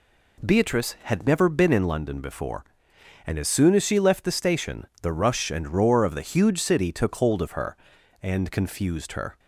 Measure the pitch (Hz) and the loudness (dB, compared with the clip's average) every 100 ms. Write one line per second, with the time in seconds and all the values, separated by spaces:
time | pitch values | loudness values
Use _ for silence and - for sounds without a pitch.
0 | _ _ _ _ 110 220 220 120 - - | _ _ _ _ 2 2 4 -2 -4 -10
1 | - 104 131 156 180 151 180 110 92 78 | -6 -2 0 2 2 4 4 4 2 -2
2 | 73 69 67 - 65 52 - _ _ _ | -4 -6 -8 -8 -8 -8 -12 _ _ _
3 | - - - 80 73 - 156 202 - 208 | -20 -16 -6 -4 -2 4 6 6 2 2
4 | 190 185 - - 180 170 - 60 - _ | 2 2 -2 -4 -2 -2 -6 -10 -14 _
5 | 85 80 107 127 - 80 73 90 113 120 | -4 0 0 0 -4 -4 -2 2 4 4
6 | 101 76 - 165 214 180 - 170 87 - | 2 -2 -4 2 2 2 0 0 0 -2
7 | 113 - 123 104 78 73 - - _ _ | -4 0 0 0 -4 -4 -8 -10 _ _
8 | _ _ 95 95 90 - 92 - 95 82 | _ _ -4 -2 -2 -2 -4 -4 -4 -4
9 | - - - - | -8 -10 -10 -12